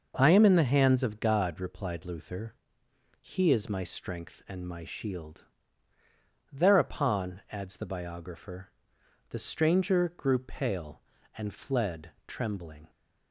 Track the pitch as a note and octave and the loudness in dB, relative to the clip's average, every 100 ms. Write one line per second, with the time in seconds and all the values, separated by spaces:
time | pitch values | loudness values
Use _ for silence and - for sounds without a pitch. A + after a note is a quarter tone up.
0 | _ - C#3 G3 G#3+ F3+ C3 C#3 C3+ B2+ | _ 2 6 8 8 6 4 4 4 4
1 | B2 G#2+ A2+ G#2+ F2+ E2+ F#2 - F#2+ E2+ | 2 0 0 2 0 -4 -8 -6 -6 -6
2 | F2 E2+ - F2+ A2 _ _ _ _ _ | -6 -10 -8 -8 -8 _ _ _ _ _
3 | _ _ - - F3+ A#2 G2+ G2 F#2 - | _ _ -10 0 2 2 0 -4 -4 -8
4 | - F2 E2 - - F#2+ F2+ E2+ F2+ - | -8 -8 -10 -16 -12 -8 -6 -8 -10 -8
5 | G#2+ F2+ D#2 D#2 _ _ _ _ _ _ | -6 -6 -10 -18 _ _ _ _ _ _
6 | _ _ _ _ _ C#3 F3+ G3 - - | _ _ _ _ _ 2 4 6 2 0
7 | C#3 G2+ F#2 F#2 _ G#2 F#2+ - F#2+ F#2 | 0 2 -2 -8 _ -8 -6 -8 -6 -4
8 | F2 E2+ E2+ E2 - F#2 F#2+ _ _ _ | -6 -8 -10 -12 -10 -12 -12 _ _ _
9 | _ _ _ A2+ - - D#3+ F#3 F3+ F#3 | _ _ _ -6 -6 0 2 2 2 0
10 | F3 - C#3 B2+ B2+ - C3 F#2 D2+ D2 | 0 -2 0 0 -2 -4 -2 -2 -6 -16
11 | _ _ _ - G#2 - - C3 G#2 D#2+ | _ _ _ -8 -8 -8 -4 -2 0 -4
12 | D#2+ _ - - A#2 G2+ E2+ D2+ D2+ _ | -12 _ -18 -6 -4 -4 -8 -16 -20 _
13 | _ _ _ | _ _ _